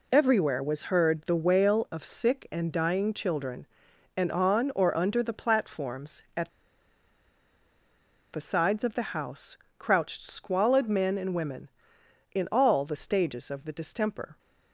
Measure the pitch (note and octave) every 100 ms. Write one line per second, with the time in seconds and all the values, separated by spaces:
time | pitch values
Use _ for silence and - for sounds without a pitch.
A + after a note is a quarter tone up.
0 | _ C4+ C4 A#3 D3+ C3 C#3 D3+ - F3+
1 | D#3+ D#3+ - E3+ E3 F#3 G3+ G#3+ - D#3+
2 | - - A#3 C#4 - E3+ E3+ E3 E3 F#3
3 | G#3 G#3 G3 D#3 C3 B2 C#3+ _ _ _
4 | _ - F3+ F3+ F#3 G#3+ C#4 - F3+ -
5 | F#3+ A#3+ A#3 G#3+ A#3+ A3 - - C3+ B2+
6 | D3 - _ - E3 _ _ _ _ _
7 | _ _ _ _ _ _ _ _ _ _
8 | _ _ _ D#3 - F3+ E3+ G#3+ A#3+ -
9 | - E3 C3+ C#3 - - _ _ - F#3
10 | D#3 - - - - F#3 A3+ C4+ A#3 G#3
11 | F#3+ G3 F#3+ F3 D#3 C3 C3 _ _ _
12 | _ _ _ F#3+ F3 B3 C4+ D3 D3 D3
13 | - G3+ E3 B2 - C#3 C3+ B2+ D#3+ -
14 | G#3+ - - - _ _ _